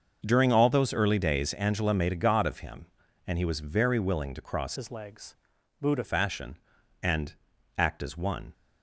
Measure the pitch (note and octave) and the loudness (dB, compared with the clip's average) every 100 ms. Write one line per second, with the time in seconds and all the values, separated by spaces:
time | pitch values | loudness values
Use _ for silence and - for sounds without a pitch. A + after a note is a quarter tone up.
0 | _ _ G#2 B2 C3 A2+ B2 C#3 C3+ A#2 | _ _ 2 4 6 6 6 4 2 2
1 | G#2 G#2 F2 C#2+ D2 - G2+ G#2 G#2+ G2+ | 2 4 2 0 -2 -2 -2 0 0 2
2 | F2 F2+ A2 A2 E2+ - A#1+ A1 - _ | 0 2 2 2 0 -4 -14 -16 -20 _
3 | _ _ - F2 F2 D#2 D2+ F#2 B2 A#2+ | _ _ -4 -2 0 -2 -2 0 2 2
4 | F#2+ E2 C#2 C2 - D#2 C#2 - A2+ A#2 | 0 -2 -4 -10 -6 -6 -4 -8 -10 -12
5 | G#2 A2 - _ _ _ _ _ C#3+ C#3 | -12 -16 -20 _ _ _ _ _ -2 -2
6 | - F2 G2 - B1 D2 _ _ _ _ | 0 -2 -2 -4 -10 -14 _ _ _ _
7 | F#2 D#2 D2 - _ _ _ - D#2+ - | -2 0 -2 -10 _ _ _ -2 -2 -2
8 | C#2 E2+ F#2+ B1 A1 - _ _ | -10 -6 -6 -6 -10 -20 _ _